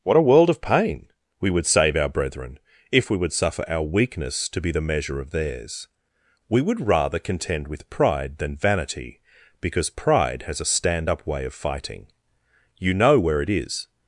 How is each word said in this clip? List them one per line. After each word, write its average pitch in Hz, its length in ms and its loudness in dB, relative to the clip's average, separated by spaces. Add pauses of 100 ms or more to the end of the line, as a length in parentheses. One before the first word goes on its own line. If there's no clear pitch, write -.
what 104 140 4
a 160 100 6
world 160 220 8
of 165 120 -2
pain 143 440 0 (340)
we 95 120 0
would 87 140 2
save 78 300 4
our 73 140 0
brethren, 67 480 -6 (340)
if 131 180 4
we 104 80 2
would 87 160 -2
suffer - 340 -2
our 80 160 -2
weakness 78 680 -2
to - 120 -6
be 80 100 -2
the 78 100 -2
measure 76 380 -4
of 69 120 -10
theirs! 67 560 -6 (640)
We 117 120 4
would 196 260 -2
rather 80 320 2
contend 80 480 -4
with 76 220 -12
pride 71 500 -2
than 73 180 -6
vanity, 78 640 -4 (400)
because 85 280 -2
pride 73 580 0
has - 120 -8
a 90 60 -8
stand 85 440 0
up 82 200 -2
way 69 180 -4
of 65 80 -8
fighting. 67 540 -8 (720)
You 92 140 0
know 120 260 6
where 78 220 2
it 73 80 -2
is. - 400 -4 (180)